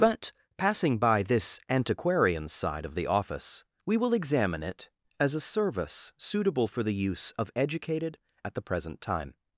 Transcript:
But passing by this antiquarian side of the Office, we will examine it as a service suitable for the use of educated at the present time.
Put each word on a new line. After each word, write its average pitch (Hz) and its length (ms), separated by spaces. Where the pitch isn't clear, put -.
But 220 300
passing 180 400
by 110 240
this 110 380
antiquarian 117 800
side 76 380
of 73 100
the 85 100
Office, 80 600
we 214 120
will 233 180
examine 123 480
it - 260
as 143 160
a 156 40
service 151 800
suitable 190 480
for 120 160
the 107 140
use 98 420
of - 180
educated 160 640
at 101 100
the 104 60
present 82 400
time. 78 340